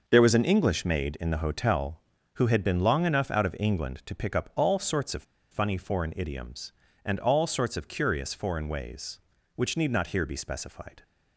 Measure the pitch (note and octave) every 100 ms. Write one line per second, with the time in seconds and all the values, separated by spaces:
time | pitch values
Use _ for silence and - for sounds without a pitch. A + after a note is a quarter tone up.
0 | _ A#2+ A#2 A#2 A#2 G#3 C#3 E2+ F2 D#2
1 | C#2 D2 E2 D#2+ D#2 D2+ A#2+ D#2+ C#2 D#2+
2 | _ _ _ - A#2+ A2+ F#2+ F2+ G2 C#3+
3 | F3 C#3 C3+ G#2 G2 - G#2+ F#2+ C2+ C2
4 | - - G#2 F2 - - D#3+ F#3+ - D3+
5 | C3 - - _ _ - G#2 F#2+ - F#2+
6 | D#2+ - F2 C2+ A#1+ B1+ - _ _ _
7 | - G2 A2+ D3 D#3+ - A#2+ - - -
8 | C#3+ D2+ C2 - G2+ E2 D2+ D2+ A#1+ C2
9 | - - _ _ _ - B2 E3 D3+ A2+
10 | F2 F#2+ D2 C#2 - C2 - - - -
11 | _ _ _